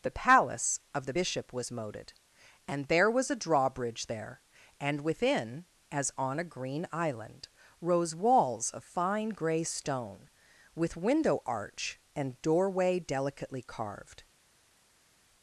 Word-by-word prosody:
The - - -3
palace 255 -2 +6 0.2
of 145 -2 -3
the 135 - -5
Bishop 180 -2 -1
was 125 -1 -5
moated, 110 -4 -10 0.6
and 140 -1 -4
there 180 +8 +6
was 260 +3 +1
a 290 - +1
drawbridge 130 - 0
there, 110 -2 -9 0.4
and 145 +1 -1
within, 160 - 0 0.2
as 140 -3 0
on 135 +3 -2
a 170 - -1
green 145 +3 -7
island, 150 -9 -5 0.3
rose 170 -1 +2
walls 235 +9 +4
of - - -13
fine 205 +5 -1
gray 160 -4 -1
stone, 125 -10 -5 0.5
with 165 +1 -2
window 250 - +2
arch - - -5 0.2
and 135 -4 -5
doorway 180 +2 +3
delicately 135 -3 -5
carved. 105 -4 -10
160 Hz, 130 wpm, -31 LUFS, 130-180 Hz, 0.6 s, palace